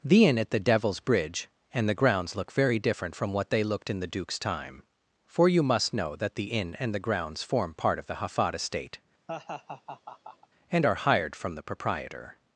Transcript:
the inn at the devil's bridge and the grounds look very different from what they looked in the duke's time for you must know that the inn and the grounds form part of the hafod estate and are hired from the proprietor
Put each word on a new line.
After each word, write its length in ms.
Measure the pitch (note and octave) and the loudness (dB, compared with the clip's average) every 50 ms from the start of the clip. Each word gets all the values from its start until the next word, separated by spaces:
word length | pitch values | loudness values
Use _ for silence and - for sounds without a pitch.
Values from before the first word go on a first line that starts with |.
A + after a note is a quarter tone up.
| - | 6
the 220 | C3+ E3+ A3 A3+ | 8 8 8 8
inn 140 | E3 B2+ A2+ | 8 6 2
at 100 | A2 - | 0 0
the 100 | - A2 | 0 2
devil's 400 | F#2 A#2+ A2+ A2 A2 G#2 F#2 - | 4 4 4 4 4 0 -2 -2
bridge 480 | _ - A#2+ F#2+ D#2+ D#2+ E2+ - - _ _ _ _ _ | _ 2 2 2 2 -2 -6 -8 -10 _ _ _ _ _
and 160 | - C3 A2 | -4 0 0
the 60 | G#2 G#2+ | 0 2
grounds 420 | - C3+ B2+ G#2 F#2 F2+ F#2 - | 4 4 4 4 2 -2 -4 -6
look 160 | G#2 F#2 - | -6 -8 -2
very 280 | - C#3 C3+ C3 A#2 A2 | 0 2 2 2 2 2
different 360 | G2+ A#2 G#2 - F#2 E2+ D#2+ | 0 0 -2 0 -6 -8 -6
from 200 | - A#2 G2+ G2 | -4 -4 -2 0
what 160 | G2+ G2 _ | -2 0 _
they 140 | - A2 G#2+ | 0 0 2
looked 260 | G#2 G#2 G2 _ - | 0 -2 -4 _ -6
in 100 | G#2 F#2+ | -4 -4
the 80 | F2+ | -4
duke's 320 | E2 - G2 E2+ - - - | -4 -4 -6 -6 -6 -8 -6
time 440 | - A2 F2 D2+ C2 C2+ C2 C2 _ _ _ _ _ _ _ _ _ | -4 -4 -4 -4 -8 -14 -16 -20 _ _ _ _ _ _ _ _ _
for 220 | _ - - E3+ F#3 | _ 2 4 4 6
you 140 | F3+ E3+ | 6 4
must 300 | D3+ C3 B2 A2 - - | 4 4 2 2 2 -2
know 220 | - A2+ F2 D2+ D2+ | -2 -2 -2 -4 -4
that 180 | D#2 G#2+ G2+ _ | -4 -4 -4 _
the 160 | - G2+ G#2 | -4 -6 -4
inn 260 | A#2 A2 F#2+ E2+ - - | -2 -4 -4 -4 -6 -6
and 140 | B2+ A#2 | -6 -4
the 60 | G2+ G2+ | -4 -4
grounds 440 | - A2+ G#2 F2+ E2 D#2 - - | -4 -2 -2 -2 -4 -6 -8 -12
form 300 | - - C#3 B2 G2 E2 | -6 -2 -2 -2 -2 -2
part 260 | D#2+ - - A2 E2+ D#2 | -6 -2 0 0 0 0
of 80 | D2+ | -4
the 80 | - F#2 | -8 -8
hafod 400 | - G#2 F#2 - - G#2+ F2 D#2+ | -6 -6 -4 0 0 0 0 -2
estate 440 | E2+ - - - D#2+ C2+ - - - _ _ _ _ _ - E3 D3+ - - D#3+ C#3 _ - C#3+ B2+ _ - C3+ - _ B2 A#2+ _ _ - - _ - _ _ _ _ _ | -4 -6 -6 -6 -6 -8 -10 -16 -20 _ _ _ _ _ -12 -12 -12 -10 -12 -14 -14 _ -16 -18 -16 _ -16 -16 -16 _ -20 -20 _ _ -20 -20 _ -20 _ _ _ _ _
and 140 | - E3+ D3+ | 0 2 2
are 100 | A#2 F#2+ | 2 0
hired 400 | - - C#3+ B2+ F#2+ E2 D2 - | 2 2 2 2 2 2 -4 -8
from 220 | - - F#2+ D#2+ | -8 -8 -8 -8
the 60 | D#2 | -8
proprietor 760 | - - G2+ _ - A2+ F#2 D2+ C2 - - A#1+ A#1 A#1+ - _ _ _ _ | -10 -10 -10 _ -4 -4 -4 -4 -6 -10 -12 -14 -14 -16 -20 _ _ _ _